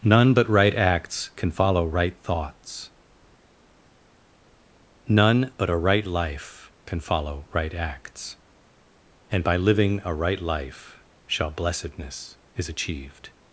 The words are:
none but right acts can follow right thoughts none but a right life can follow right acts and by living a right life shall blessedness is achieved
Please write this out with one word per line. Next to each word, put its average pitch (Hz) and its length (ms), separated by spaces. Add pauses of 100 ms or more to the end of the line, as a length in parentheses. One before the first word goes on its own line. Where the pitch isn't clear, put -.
none 117 300
but 117 160
right 101 240
acts 90 640
can - 160
follow 95 340
right 87 380
thoughts - 680 (2250)
none 113 500
but 90 140
a 87 60
right 95 280
life 85 680 (140)
can 87 160
follow 73 500
right 80 220
acts - 640 (920)
and 95 120
by 87 140
living 101 480
a 87 80
right 82 260
life 78 640 (220)
shall - 240
blessedness 82 880 (200)
is 87 120
achieved 71 600 (220)